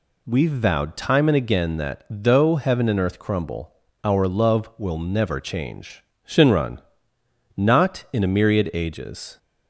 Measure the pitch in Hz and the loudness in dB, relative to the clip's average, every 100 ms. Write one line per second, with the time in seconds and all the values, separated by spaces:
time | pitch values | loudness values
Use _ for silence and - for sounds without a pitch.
0 | _ _ - 123 160 135 107 76 76 - | _ _ -2 0 0 0 0 0 -4 -8
1 | - 135 151 147 117 95 85 80 73 - | 0 2 2 0 0 0 0 -4 -6 -8
2 | _ 104 110 127 156 160 135 123 117 101 | _ -4 2 4 4 0 0 0 0 0
3 | 90 - - 95 76 58 - _ _ _ | -2 -4 -6 -4 -4 -10 -12 _ _ _
4 | 107 98 95 95 113 110 104 - 101 80 | -2 0 0 2 2 2 -2 -8 -6 -4
5 | 85 104 98 67 - 90 67 50 - - | -2 -2 -2 -4 -6 -8 -8 -10 -18 -20
6 | _ _ - - 143 92 60 60 _ _ | _ _ -2 4 6 4 0 -10 _ _
7 | _ _ _ _ _ - 101 127 180 - | _ _ _ _ _ -2 2 4 2 -4
8 | - - 95 98 107 107 104 85 82 - | -8 -2 0 2 4 2 0 -4 -6 -6
9 | - - - - _ _ | -12 -12 -16 -20 _ _